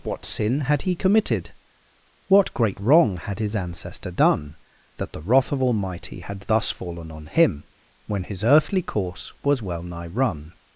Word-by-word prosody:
What -, -, -4 dB
sin 120 Hz, +7 st, +5 dB
had 145 Hz, +1 st, -1 dB
he 185 Hz, -1 st, -1 dB
committed? 200 Hz, +4 st, +1 dB, 0.8 s
What 195 Hz, -1 st, +4 dB
great 110 Hz, -5 st, -1 dB
wrong 115 Hz, -, +3 dB
had 100 Hz, +4 st, -7 dB
his 110 Hz, 0 st, +2 dB
ancestor 85 Hz, -4 st, +1 dB
done, 75 Hz, +1 st, 0 dB, 0.4 s
that -, -, -6 dB
the -, -, -10 dB
wrath 130 Hz, -, +2 dB
of 135 Hz, -2 st, -2 dB
Almighty 100 Hz, -8 st, -2 dB
had 100 Hz, -1 st, -9 dB
thus 110 Hz, +1 st, +4 dB
fallen 85 Hz, -2 st, -8 dB
on 80 Hz, -1 st, -12 dB
him, 75 Hz, 0 st, +1 dB, 0.4 s
when 100 Hz, -3 st, -4 dB
his 100 Hz, +1 st, -4 dB
earthly 155 Hz, -, +3 dB
course 90 Hz, -, -5 dB
was 140 Hz, -4 st, +1 dB
well 85 Hz, -3 st, -6 dB
nigh 85 Hz, -1 st, -9 dB
run? 85 Hz, -, -3 dB
105 Hz, 165 wpm, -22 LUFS, 85-135 Hz, 0.8 s, sin